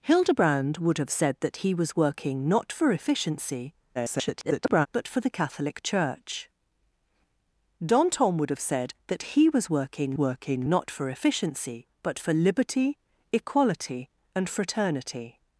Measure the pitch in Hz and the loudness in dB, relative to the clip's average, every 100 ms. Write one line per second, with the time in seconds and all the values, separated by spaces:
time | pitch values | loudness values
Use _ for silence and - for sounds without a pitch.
0 | - 349 370 285 170 139 139 156 165 160 | 4 4 6 4 4 4 0 0 0 0
1 | 135 - 143 131 143 - 190 175 165 - | -2 0 0 0 -4 -2 -2 0 0 2
2 | 147 - 147 135 139 214 - - 311 175 | 2 0 -4 -2 2 2 0 0 0 2
3 | - 285 175 147 - 127 131 _ _ 127 | 0 -2 -2 -4 -6 -8 -10 _ _ -6
4 | 120 139 - - - 147 - 175 143 120 | -4 -2 -4 -6 -2 -2 2 2 2 -2
5 | - 262 254 - 151 - 147 - - 202 | -4 -4 -2 -2 -4 -2 -6 -6 -4 0
6 | 147 135 - - - _ _ _ _ _ | -2 -4 -12 -14 -14 _ _ _ _ _
7 | _ _ _ _ _ _ _ _ 160 240 | _ _ _ _ _ _ _ _ 2 4
8 | 349 - 220 170 143 139 - 135 123 - | 4 2 2 2 -2 -2 -2 -2 -4 -10
9 | - 180 - 285 320 285 - 151 135 - | -8 -6 0 4 6 4 2 0 0 -4
10 | 139 135 135 127 - 131 131 180 - - | -2 2 0 0 -4 -2 2 2 0 -6
11 | 135 127 302 - 170 139 - 117 - _ | -6 0 0 0 -4 -4 -10 -10 -16 _
12 | - 135 - 160 180 196 - 262 269 - | -8 -4 0 4 4 2 0 0 0 -2
13 | _ _ _ 226 - 277 262 170 - 123 | _ _ _ -4 0 2 2 0 -6 -10
14 | 131 _ _ 185 185 - 190 - 196 143 | -10 _ _ -4 -2 -2 -4 -2 -2 -2
15 | - 127 117 _ _ | -6 -12 -12 _ _